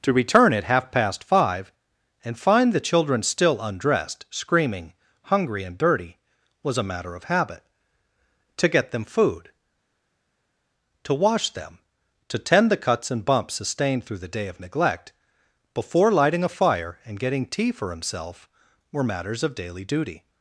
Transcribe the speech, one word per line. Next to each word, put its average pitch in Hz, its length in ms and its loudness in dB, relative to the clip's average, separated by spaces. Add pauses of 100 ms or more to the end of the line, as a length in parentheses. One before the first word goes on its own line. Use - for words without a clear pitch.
To 135 100 2
return 185 380 6
at 104 120 0
half 127 260 2
past 107 340 0
five, 98 480 0 (540)
and 117 120 -6
find 233 360 4
the 165 80 2
children 143 400 2
still 143 400 2
undressed, 104 680 -2
screaming, 107 640 -2 (300)
hungry 131 400 -2
and 90 140 -10
dirty, 110 400 0 (460)
was 127 140 -2
a 101 120 -2
matter 87 240 -8
of 87 120 -16
habit: 175 360 -2 (960)
to 175 100 2
get 165 220 2
them 110 160 -4
food, 117 460 0 (1500)
to 147 100 -2
wash 202 380 0
them, 80 300 -14 (480)
to 113 100 -4
tend 208 320 4
the 180 80 2
cuts - 320 0
and 113 160 -2
bumps 131 280 0
sustained 131 500 -4
through 101 140 -8
the 87 100 -12
day 104 180 -6
of 90 120 -12
neglect, 98 540 -4 (640)
before 185 360 2
lighting 170 320 2
a 175 60 -2
fire 87 560 -2
and 104 140 -12
getting 131 260 -2
tea 233 260 -2
for 101 200 -6
himself, 85 580 -10 (420)
were 127 220 -2
matters 98 300 -6
of 147 120 -4
daily 90 300 -10
duty. 143 400 -6 (160)